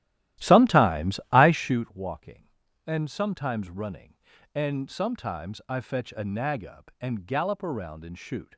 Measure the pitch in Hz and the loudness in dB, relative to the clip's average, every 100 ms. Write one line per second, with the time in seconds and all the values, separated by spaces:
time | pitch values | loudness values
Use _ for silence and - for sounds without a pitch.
0 | _ _ _ _ - 226 254 156 104 78 | _ _ _ _ 8 8 10 6 6 2
1 | 85 - - 127 156 160 - 123 113 92 | -2 -4 4 8 8 6 0 -2 -2 -8
2 | 92 90 - - _ _ _ _ - 160 | -10 -10 -16 -20 _ _ _ _ -6 -4
3 | 151 - 208 185 139 113 92 90 107 76 | -4 -4 -4 -2 -4 -4 -6 -6 -8 -8
4 | - _ _ - _ 143 147 139 135 - | -16 _ _ -20 _ -4 -2 -4 -6 -4
5 | 214 247 113 82 85 107 - 131 - 127 | -4 -4 -6 -6 -8 -12 -6 -8 -4 -6
6 | 120 - 101 101 139 139 82 78 - _ | -6 -8 -4 -4 -4 -6 -8 -16 -20 _
7 | 127 113 87 135 180 202 180 120 82 78 | -6 -6 -4 -2 -2 -4 -6 -6 -8 -12
8 | 85 87 - 120 - | -12 -14 -10 -10 -8